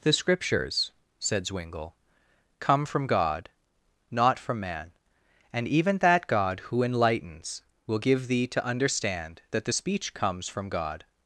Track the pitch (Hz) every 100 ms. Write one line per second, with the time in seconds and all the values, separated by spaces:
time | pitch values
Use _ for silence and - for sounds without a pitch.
0 | 156 151 - 180 - 107 67 - - _
1 | _ _ - 107 92 95 82 85 80 _
2 | _ _ _ _ _ _ - 143 147 147
3 | 135 107 80 78 - _ _ _ _ _
4 | _ 117 120 123 - 117 92 80 82 _
5 | _ _ _ _ _ 117 120 151 175 196
6 | 180 175 - 110 95 95 - 120 123 120
7 | 117 117 85 80 - - _ _ - 110
8 | 131 131 123 123 123 - 120 123 139 -
9 | 104 90 80 82 _ 113 - - - 202
10 | - - 101 90 87 - 98 90 78 78
11 | - _